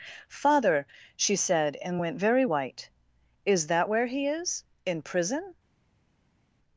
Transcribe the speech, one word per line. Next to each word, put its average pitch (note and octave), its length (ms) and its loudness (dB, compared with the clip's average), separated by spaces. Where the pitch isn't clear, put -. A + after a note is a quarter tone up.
"Father!" A3 580 2
she - 200 0
said, D#3 440 0
and F3+ 220 -4
went E3 180 -4
very A#3+ 280 2
white. D3 480 -4
"Is F3 220 2
that E3+ 200 2
where A3 200 0
he C#4 200 -2
is? D#4+ 380 -4
In E3 180 -4
prison?" C4+ 520 -4